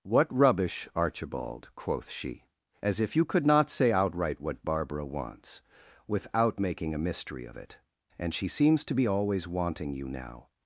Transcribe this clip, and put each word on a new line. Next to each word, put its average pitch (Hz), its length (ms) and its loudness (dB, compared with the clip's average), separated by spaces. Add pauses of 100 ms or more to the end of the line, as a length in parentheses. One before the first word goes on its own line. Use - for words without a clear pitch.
"What 123 300 4
rubbish 117 600 2
Archibald!" 65 800 -2
quoth - 340 -4
she. - 360 -10 (360)
"As 101 180 0
if 110 160 -2
you 160 100 4
could 160 200 0
not 151 240 4
say 123 220 2
outright 87 480 0
what 73 260 -6
Barbara 73 400 -2
wants, 67 560 -8 (460)
without 107 520 0
making 85 340 -2
a 76 40 -2
mystery 76 480 -4
of 58 100 -14
it. 52 220 -14 (400)
And 85 160 -2
she - 140 -4
seems 147 380 4
to 139 100 -2
be 123 120 2
always 98 400 0
wanting 85 460 -2
you 67 140 -6
now." 62 420 -10 (160)